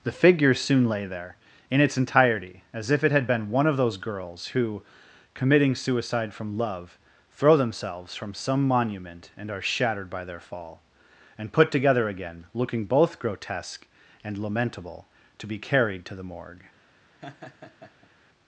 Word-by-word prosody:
The 120 - -3
figure 145 -2 +6
soon 130 -2 +3
lay 100 -2 -3
there 90 -1 -11 0.3
in 135 - +2
its 145 -2 +4
entirety, 110 -8 +2
as 115 +1 -8
if 145 +1 +2
it 155 - +4
had 145 -4 +3
been 115 -4 -1
one 135 +6 +2
of 155 -3 +3
those 120 -7 0
girls 90 -4 -9
who, 115 -5 -3 0.5
committing 140 0 +4
suicide 115 -4 -3
from 105 -1 -8
love, 95 -7 -6 0.3
throw 155 +3 +6
themselves 95 -8 -5
from 105 -2 -9
some 135 +6 -1
monument 100 -9 -2
and 105 +1 -11
are 95 -1 -7
shattered 110 -7 -1
by 90 -1 -8
their 90 -2 -12
fall, 85 -2 -15 0.6
and 110 0 -10
put 160 0 +5
together 135 -6 +3
again, 85 -4 -10
looking 120 -2 -3
both 165 +8 +2
grotesque 115 -5 -7 0.4
and 105 -1 -8
lamentable, 110 +3 -5 0.3
to - - -12
be 110 0 -7
carried 105 -6 0
to 100 - -12
the 95 - -13
Morgue. 90 0 -15
110 Hz, 155 wpm, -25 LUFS, 95-130 Hz, 0.6 s, figure